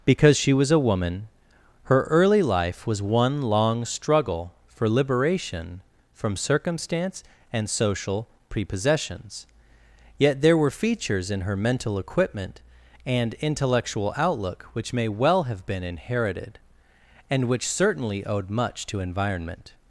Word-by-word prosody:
Because 145 +2 +7
she 140 - +3
was 135 +2 +4
a 165 - +7
woman, 95 - -1 0.6
her 130 0 +4
early 190 +6 +6
life 90 - -1
was 105 -3 -2
one 120 +7 +2
long 115 +1 +2
struggle 115 - 0 0.2
for 110 - 0
liberation 125 - 0 0.3
from 100 - -4
circumstance 170 - -2 0.3
and 110 -3 -2
social 105 0 -1 0.2
prepossessions. 110 +2 -2 0.7
Yet 140 -1 +3
there 165 +2 +7
were 145 -3 +3
features 120 - -2
in 100 -2 -3
her 100 +3 -3
mental 110 -1 -1
equipment 100 - -3 0.4
and 120 -2 -1
intellectual 125 -8 -1
outlook 145 - -2
which 115 0 -6
may 120 -2 0
well 140 - +3
have 110 - -8
been 95 -2 -5
inherited, 95 +3 -5 0.7
and 135 -2 +1
which 125 0 -1
certainly 130 - 0
owed 100 -3 -4
much 115 +2 -3
to 100 - -5
environment. 90 -2 -5
115 Hz, 130 wpm, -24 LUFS, 100-145 Hz, 0.7 s, Because